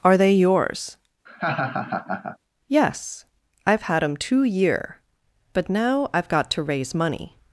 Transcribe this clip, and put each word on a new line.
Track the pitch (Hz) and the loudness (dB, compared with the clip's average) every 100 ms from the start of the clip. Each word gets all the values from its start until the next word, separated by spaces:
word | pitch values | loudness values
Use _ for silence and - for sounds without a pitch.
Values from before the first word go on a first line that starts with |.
"Are | 185 185 | 6 6
they | 196 | 6
yours?" | 196 185 190 - - - - _ _ - - 165 143 131 135 - - - - - - _ _ _ | 6 4 4 0 -4 -12 -16 _ _ -20 -8 -6 -4 -4 -6 -6 -8 -6 -10 -10 -16 _ _ _
"Yes; | 294 240 - - - _ _ _ _ - | 2 2 -2 -14 -16 _ _ _ _ 0
I've | 214 | 0
had | - 165 | 0 0
'em | 151 143 | 0 -4
two | - 262 | -2 0
year, | 262 185 185 110 - - _ _ _ _ _ | 2 2 2 0 -4 -16 _ _ _ _ _
but | 185 180 | -6 -2
now | 196 240 277 277 | -2 0 0 0
I've | 175 - | -2 0
got | 160 156 | -2 -2
to | - | -4
raise | 151 143 131 | -2 -4 -4
money." | 165 165 135 - _ _ | -2 -2 -2 -10 _ _